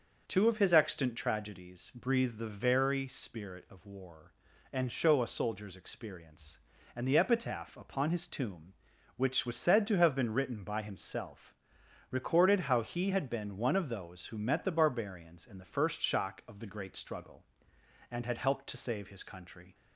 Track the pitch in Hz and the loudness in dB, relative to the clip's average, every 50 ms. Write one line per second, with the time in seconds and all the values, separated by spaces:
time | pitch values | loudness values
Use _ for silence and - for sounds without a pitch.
0 | _ _ _ _ _ - - 190 208 226 214 - 208 180 175 160 143 - - - | _ _ _ _ _ 0 2 4 4 4 6 4 4 8 8 6 6 6 0 0
1 | 139 123 113 - - 127 110 107 101 107 98 87 90 90 92 90 - - - 123 | 0 0 0 0 0 0 0 0 -2 -6 -10 -10 -12 -14 -12 -12 -14 -12 -12 -6
2 | - 131 135 131 131 123 113 107 117 110 107 98 120 123 127 131 135 135 139 135 | 0 2 4 4 4 2 0 -4 -6 -6 -4 0 2 4 4 4 4 2 0 -2
3 | 135 131 - - - - - 113 104 98 92 90 - _ 101 87 - 101 98 98 | -4 -4 -6 -6 -6 -6 -6 -6 -6 -6 -8 -10 -12 _ -18 -14 -12 -12 -10 -10
4 | 92 87 82 78 78 90 _ _ _ _ _ - _ - - 131 127 120 - - | -10 -12 -14 -16 -20 -20 _ _ _ _ _ -20 _ -6 -2 -2 -2 -2 -2 2
5 | - 165 151 135 120 - - - 135 117 110 - 104 98 87 92 - - - - | 6 6 6 6 4 0 0 0 0 0 0 -2 -8 -10 -10 -12 -12 -12 -12 -8
6 | - 107 95 87 82 80 76 - - - - - _ _ _ _ - - - 120 | -8 -8 -8 -10 -12 -16 -16 -14 -14 -14 -14 -16 _ _ _ _ -20 -12 -6 -4
7 | 123 131 135 156 185 - - - - 120 101 87 82 - - 135 - - - 135 | 0 4 4 4 6 4 2 0 0 -4 -6 -6 -6 -10 -14 -16 -16 -6 -2 0
8 | 143 160 170 170 - - - - 131 107 90 80 78 90 - _ _ _ _ _ | 0 2 2 0 -2 -6 -4 -4 -4 -4 -4 -10 -14 -18 -20 _ _ _ _ _
9 | _ _ _ - 131 131 - - - 123 117 - - 170 185 226 202 208 214 175 | _ _ _ 0 0 2 2 0 -2 -2 -4 0 4 6 6 6 6 4 4 6
10 | 175 160 135 135 123 113 107 123 135 131 123 107 95 104 104 110 104 104 98 - | 6 4 4 2 0 2 2 0 0 0 -4 -6 -4 -4 -4 -2 -2 -4 -8 -8
11 | - - - 120 101 78 71 - - - _ _ _ _ _ - - - - - | -8 -4 -4 -4 -4 -6 -10 -18 -20 -20 _ _ _ _ _ -20 -20 -20 -20 -20
12 | - _ - 131 - - - 170 180 185 202 190 147 135 131 117 110 - - 170 | -12 _ -4 -4 0 4 4 6 6 6 4 2 4 2 2 2 2 0 -2 0
13 | 185 196 185 196 156 117 120 110 104 101 98 95 113 131 160 190 175 135 117 101 | 0 2 0 0 0 0 -4 -2 -2 -4 -4 0 2 2 2 2 0 -2 -4 -6
14 | 90 85 90 - - - 117 107 104 117 143 160 - 196 160 165 160 151 127 117 | -6 -10 -10 -12 -10 -8 -6 -4 0 0 0 0 0 -2 2 4 2 2 2 -2
15 | 104 101 92 87 82 82 85 87 - - 107 92 92 - - 139 151 165 - - | -4 -4 -8 -10 -12 -14 -16 -16 -16 -14 -14 -14 -14 -6 0 0 0 0 0 -4
16 | - - - 113 98 95 - - _ - 104 101 113 101 92 107 98 95 - - | -2 0 0 0 0 -2 -6 -10 _ -14 -12 -10 -10 -8 -6 -8 -8 -6 -8 -10
17 | - - 107 90 90 80 71 - - _ _ _ _ _ _ - _ _ - - | -8 -6 -8 -8 -8 -12 -18 -18 -20 _ _ _ _ _ _ -20 _ _ -20 -20
18 | - _ 123 120 - 120 120 113 - 139 139 - - - - 123 - 127 113 104 | -12 _ -6 -4 -2 -2 -4 2 2 2 2 2 -4 -10 -8 -6 -4 -2 -2 -4
19 | 98 - 98 92 - - - 92 90 - - 87 90 98 - _ _ _ _ | -4 -8 -10 -12 -12 -10 -12 -12 -12 -14 -16 -16 -18 -18 -20 _ _ _ _